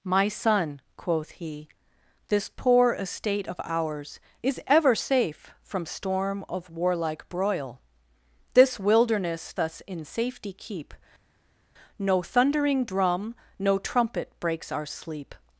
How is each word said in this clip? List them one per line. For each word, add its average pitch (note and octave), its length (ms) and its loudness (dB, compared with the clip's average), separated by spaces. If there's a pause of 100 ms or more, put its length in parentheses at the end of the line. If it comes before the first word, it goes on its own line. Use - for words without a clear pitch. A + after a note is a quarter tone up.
"My F#3+ 260 2
son," F#3 520 0 (160)
quoth D#3+ 320 -2
he, D3+ 400 -12 (600)
"this G#3 200 0
poor B3 440 4
estate G3+ 540 -4
of F3 160 -8
ours D#3 560 -4 (220)
Is C4 240 -2
ever D4 300 4
safe A3+ 560 -2 (100)
from F3 240 -6
storm F#3+ 640 -4
of E3+ 220 -6
warlike E3 580 -2
broil; F3 520 -4 (760)
This C4 240 8
wilderness G#3 800 2
us D#3+ 280 -2
in E3+ 160 -6
safety A#3 500 -6
keep, - 420 -10 (1040)
No F#3+ 240 2
thundering C#4 640 2
drum, F#3+ 500 0 (240)
no G3 200 2
trumpet A3 640 -2
breaks E3 320 -4
our D3 120 -4
sleep. - 480 -10 (260)